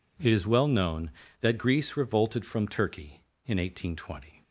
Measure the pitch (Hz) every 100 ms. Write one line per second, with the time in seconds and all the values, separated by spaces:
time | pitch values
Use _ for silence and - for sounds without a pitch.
0 | _ _ 127 110 98 117 147 117 90 80
1 | 80 - - _ 113 117 127 139 143 -
2 | 131 107 110 120 - 117 104 - 95 -
3 | 76 - _ _ - 95 92 - 90 82
4 | - 71 - _ _